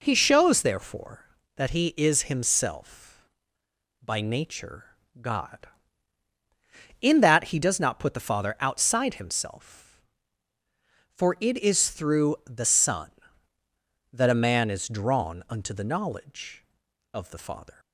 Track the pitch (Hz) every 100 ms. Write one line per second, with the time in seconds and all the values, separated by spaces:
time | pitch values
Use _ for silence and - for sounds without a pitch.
0 | - 247 - 285 349 254 123 95 - -
1 | - - _ _ _ - 135 160 170 -
2 | 151 143 - 135 117 - 110 73 - -
3 | - - _ _ _ _ _ _ _ _
4 | 113 110 107 120 160 - - - - _
5 | _ 131 120 107 - - - _ _ _
6 | _ _ _ _ _ _ _ - - -
7 | 262 311 185 160 - 156 170 190 143 -
8 | 147 - - 104 98 - 135 - - 226
9 | 269 - 90 - - - - - - _
10 | _ _ _ _ _ _ _ _ _ _
11 | _ - 180 180 220 254 202 196 - -
12 | 151 151 147 - - 117 113 - - 92
13 | 76 _ _ _ _ _ _ _ _ _
14 | _ 123 123 120 120 120 110 98 - 107
15 | 110 135 82 87 - 110 - 107 104 170
16 | 196 98 - - - - _ _ _ _
17 | _ 107 90 82 - - - - _